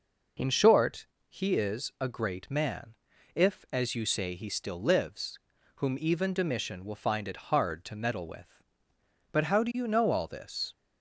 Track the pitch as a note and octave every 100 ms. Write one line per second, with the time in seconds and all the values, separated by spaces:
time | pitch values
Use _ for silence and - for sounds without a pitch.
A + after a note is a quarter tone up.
0 | _ _ _ - C3 - A3 F3 A#2 -
1 | - _ _ - G3 D#3 G#2 G#2+ - _
2 | C3 A#2+ G#2+ F#2 - C#3+ D3 F2+ - -
3 | _ _ _ - F#3+ - - B2+ B2 A#2
4 | G#2+ - F#2 F2+ G#2 - - F2 G#2+ F3+
5 | E2+ - - - _ _ _ _ C#3 C3+
6 | D#3+ E3 F#3+ F#3 F3 A#2 - F#2 G2 G#2
7 | A#2 G#2+ G2 F#2 - D3 F#2+ E2 - G#2+
8 | A#2+ G#2+ E2+ E2+ - _ _ _ _ _
9 | _ _ _ D#3 D3+ G3+ A#3 A#3+ A#3+ A3
10 | G#3+ G#2 E2 - - - - - _ _